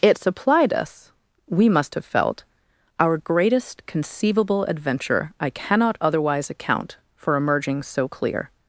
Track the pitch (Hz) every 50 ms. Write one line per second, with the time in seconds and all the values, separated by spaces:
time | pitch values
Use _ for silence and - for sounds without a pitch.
0 | - 208 - - - 190 180 - - 262 285 339 311 202 - - - - - -
1 | - _ _ _ _ _ _ _ _ _ 185 170 226 233 190 147 139 - - -
2 | - - - 107 - 57 - - - _ _ _ _ _ _ _ _ _ _ -
3 | 165 165 165 156 _ - 165 170 180 220 247 254 - - - - _ - - 156
4 | 147 - - - - 214 202 214 214 196 202 202 196 - 165 151 147 143 127 131
5 | - - 127 92 - 156 - _ 160 139 - - - - 202 220 233 226 214 -
6 | - 156 151 160 151 147 143 143 143 - - - - - 123 - - - - _
7 | _ _ _ _ - - 147 143 143 147 143 143 139 139 139 139 139 - - -
8 | 131 135 - - - 110 - - - - _ _ _